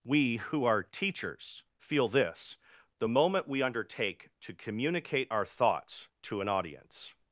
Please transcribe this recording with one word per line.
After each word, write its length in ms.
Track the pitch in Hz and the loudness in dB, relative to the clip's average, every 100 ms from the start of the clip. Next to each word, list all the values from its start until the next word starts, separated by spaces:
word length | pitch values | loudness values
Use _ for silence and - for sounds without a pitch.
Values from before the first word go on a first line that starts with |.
We, 340 | 117 147 131 113 | 4 4 4 0
who 280 | - 151 | -2 0
are 160 | 120 107 | 4 2
teachers, 800 | 92 - 196 - 92 - - - _ _ | 0 -4 -4 -4 -8 -8 -16 -18 _ _
feel 300 | - 147 117 | -2 2 4
this 500 | 127 90 80 - - _ - _ _ | 4 2 -2 -12 -12 _ -20 _ _
the 100 | 113 | 2
moment 440 | 123 170 190 143 | 4 4 2 -2
we 120 | 135 | -2
undertake 680 | 131 117 104 - 104 - - _ | -2 -2 -6 -4 -4 -4 -18 _
to 140 | - | -16
communicate 760 | 87 - 107 143 175 175 139 131 | -12 -8 -2 -2 -2 -2 -4 0
our 160 | 110 98 | -2 -2
thoughts 600 | - 117 80 - - - _ | 4 4 4 -6 -14 -16 _
to 160 | - 104 | -8 -4
an 80 | 101 | 0
audience. 680 | 98 87 65 - - - _ _ | 0 -2 -10 -18 -16 -16 _ _